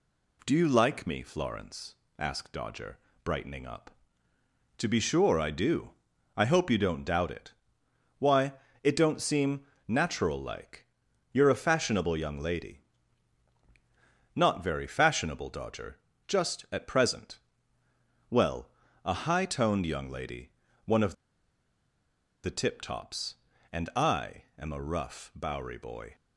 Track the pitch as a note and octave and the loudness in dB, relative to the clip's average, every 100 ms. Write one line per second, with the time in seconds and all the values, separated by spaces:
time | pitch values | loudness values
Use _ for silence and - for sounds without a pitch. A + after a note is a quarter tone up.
0 | _ _ _ _ - D3+ E3 A#2+ A#2+ - | _ _ _ _ 0 4 6 6 6 2
1 | - C#2 B1 D#2 C2 G#1+ G1+ - - _ | -6 -6 -6 -6 -6 -6 -12 -14 -16 _
2 | _ - D2+ C2+ - D2 A1 - G#1 - | _ -6 -6 -6 -10 -10 -10 -10 -14 -14
3 | _ _ - D2+ - C#2 B1+ A1+ - _ | _ _ -2 -2 -4 -12 -12 -14 -16 _
4 | _ _ _ _ _ _ _ - A2+ A#2 | _ _ _ _ _ _ _ -6 0 2
5 | - D#3 G3 E2 D#2 D2+ A#2 D3 - _ | 2 4 4 4 2 0 0 0 -4 _
6 | _ _ _ - A2 F3+ F3+ A2 F#2+ D2 | _ _ _ 0 4 4 4 2 2 0
7 | D2 F2 E2+ A1+ - _ _ _ _ _ | -2 0 -2 -6 -16 _ _ _ _ _
8 | _ _ C#3 C3+ C#3 - _ _ C#3+ D3 | _ _ 2 4 2 -6 _ _ 0 4
9 | D#3 C#3 - D3 C#3 C#3 _ _ - B2 | 2 2 0 0 0 -2 _ _ -2 0
10 | E3+ - F2+ C#2 C2 G1+ - - _ _ | 0 0 -2 -2 -6 -10 -12 -20 _ _
11 | _ _ _ B2 C#3+ B2+ - D#3+ - G#2 | _ _ _ 4 6 4 2 0 2 0
12 | E2+ D#2+ D2+ D2 D#2+ F2 A1 - _ _ | 2 -2 -2 -4 -4 -4 -6 -18 _ _
13 | _ _ _ _ _ _ _ _ _ _ | _ _ _ _ _ _ _ _ _ _
14 | _ _ _ - E3+ - F2 D2 C#2+ - | _ _ _ 2 2 2 -2 -2 -4 2
15 | D#3 D3 E2 C#2 C2+ D2 A#1+ - A1 - | 4 4 -4 -6 -8 -8 -10 -10 -14 -14
16 | _ _ - G3 E3 - - F#2+ - C3 | _ _ -2 0 0 -6 -6 -8 0 2
17 | A#2+ - - - _ _ _ _ _ _ | 2 0 -14 -20 _ _ _ _ _ _
18 | _ _ _ A#2+ E2+ B1+ - _ _ _ | _ _ _ 2 2 0 -12 _ _ _
19 | - F2+ D#3 F3 F#3+ - A2 G2+ E2 C#2+ | -4 -2 0 0 0 0 2 2 0 -4
20 | C2+ C2 B1+ B1 - _ _ _ - A2 | -6 -10 -10 -12 -14 _ _ _ 2 4
21 | G#2 - _ _ _ _ _ _ _ _ | 2 -2 _ _ _ _ _ _ _ _
22 | _ _ _ _ F#2 - B2 - - A1+ | _ _ _ _ -8 -2 -4 -4 -10 -10
23 | - - - - _ _ _ E2+ E2+ A#2+ | -8 -10 -10 -12 _ _ _ -6 -4 0
24 | D3+ F2 G#1 G1+ _ - D#2 C#2+ C#2+ E2 | 0 0 -4 -14 _ -12 -8 -6 -4 -4
25 | C2 - - - D#2+ C#2+ B1+ A#1 A#1+ A1+ | -4 -12 -18 -8 -6 -6 -8 -10 -12 -12
26 | A1 - _ | -14 -18 _